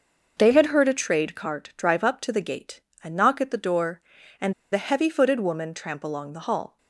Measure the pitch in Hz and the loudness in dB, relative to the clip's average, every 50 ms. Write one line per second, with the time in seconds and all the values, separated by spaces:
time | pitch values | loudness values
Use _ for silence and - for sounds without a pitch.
0 | _ _ _ _ _ _ _ - 214 226 254 302 302 302 285 302 269 269 262 269 | _ _ _ _ _ _ _ 4 4 8 8 6 6 6 4 4 4 4 2 -2
1 | - - 175 156 156 156 - - - 160 151 143 _ - _ - - 175 165 175 | -2 -2 0 0 0 -2 -6 -10 -8 -8 -8 -8 _ -16 _ -2 0 0 0 2
2 | - 233 254 _ - - 214 214 170 - 131 - - - - - _ _ _ _ | 2 0 -2 _ -8 -4 -4 -4 -4 -4 -8 -10 -10 -18 -20 -20 _ _ _ _
3 | - 165 165 180 208 247 277 - 269 269 - 220 - 185 175 170 170 165 175 _ | -14 -10 -2 2 2 2 2 0 -4 -4 -4 -6 -2 0 0 0 0 -2 -6 _
4 | _ _ _ - - - - _ - 196 190 _ _ _ - 302 - - 285 269 | _ _ _ -20 -20 -20 -12 _ -4 -4 -4 _ _ _ -4 -4 0 -2 0 0
5 | 320 320 320 - 262 247 277 240 202 175 160 160 160 160 165 - - 170 147 151 | 0 0 2 2 2 2 2 0 -2 -4 -4 -4 -8 -8 -10 -12 -10 -10 -10 -8
6 | - 151 151 143 147 143 151 165 160 - 220 160 - - _ _ _ | -8 -8 -8 -8 -8 -10 -14 -10 -6 -4 -4 -4 -4 -8 _ _ _